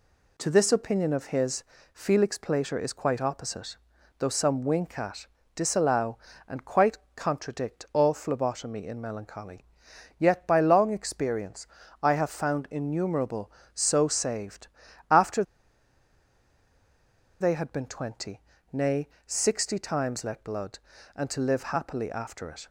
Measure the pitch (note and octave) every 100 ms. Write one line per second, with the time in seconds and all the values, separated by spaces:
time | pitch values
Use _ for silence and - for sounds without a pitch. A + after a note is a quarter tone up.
0 | _ _ _ _ D#3+ F3 G3+ A3+ - G3
1 | E3 C#3+ - C#3 C3 - _ - _ -
2 | - G3+ G3+ - - C#3+ C#3 C3+ C3 -
3 | C#3+ A#2+ C3+ C#3 A#2+ F2+ - - _ _
4 | _ _ C3+ - D3+ C3+ B2+ D#3+ F3 -
5 | G#2 - - _ _ - E3 G3 D3+ A#2+
6 | A#2 A#2 - - - C3+ - - G#3 -
7 | _ - E3 C#3+ - B2 B2 _ - D3+
8 | D3 D3+ - B2+ B2+ A#2+ A#2+ A2 E2+ A#2
9 | A2+ G#2+ G#2+ - G#2 F2+ _ _ - -
10 | - _ E3 F3+ - E3 D#3+ F3+ G#3+ G#3
11 | - - C3+ A2+ G2 - - - - -
12 | C#3+ D3 D#3 - D3+ D3 C3+ D3+ C#3+ D#3
13 | F#3 D#3 B2 A2+ G2+ _ _ - - D3
14 | D3+ - C3+ A2+ G2+ - - _ - -
15 | _ D#3+ F#3+ - G3 _ _ _ _ _
16 | _ _ _ _ _ _ _ _ _ _
17 | _ _ _ _ F3+ D#3+ D#3+ D3 B2+ -
18 | A#2 A2+ G#2+ G2 _ _ _ C3 C#3 C#3
19 | D3 _ - - - A3 - G3+ - D3+
20 | C3 A#2+ A2 G#2+ - G#2+ G2 - _ -
21 | - - C#3+ - C3 C3 - D3+ - C3
22 | A2+ A2 A2+ - E2+ D#2 -